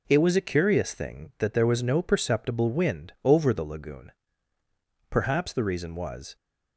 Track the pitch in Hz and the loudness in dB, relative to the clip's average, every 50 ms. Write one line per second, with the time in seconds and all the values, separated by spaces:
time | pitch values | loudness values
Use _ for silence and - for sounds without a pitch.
0 | _ _ 143 147 160 180 175 190 - - - 143 175 208 196 131 - - - - | _ _ 4 4 4 4 2 0 -2 0 0 0 2 4 2 2 0 -2 -6 -10
1 | 78 62 58 67 76 - _ _ 107 104 - 120 117 117 120 120 123 120 131 165 | -10 -10 -10 -14 -16 -18 _ _ -4 0 2 2 4 4 2 0 0 0 0 -2
2 | 180 - 202 - - - 120 107 - - 117 117 117 117 117 156 185 147 92 73 | 2 0 0 0 2 -2 -2 -2 -2 -6 -2 0 -2 0 0 0 -2 -2 -2 -6
3 | 78 95 - _ - 127 147 165 156 135 104 80 78 76 76 80 73 76 69 65 | -12 -18 -20 _ 4 4 4 6 6 2 0 0 -4 -6 -8 -10 -10 -12 -14 -14
4 | 62 - _ _ _ _ _ _ _ _ _ _ _ _ _ _ _ _ _ _ | -18 -20 _ _ _ _ _ _ _ _ _ _ _ _ _ _ _ _ _ _
5 | _ _ - 120 90 123 139 165 180 - - 135 110 101 90 87 87 82 85 85 | _ _ -2 0 0 0 -2 -2 -4 -4 -4 -2 -2 -2 -2 -4 -6 -8 -8 -8
6 | 87 71 62 64 67 - - _ _ _ _ _ _ _ _ | -8 -8 -10 -12 -14 -18 -20 _ _ _ _ _ _ _ _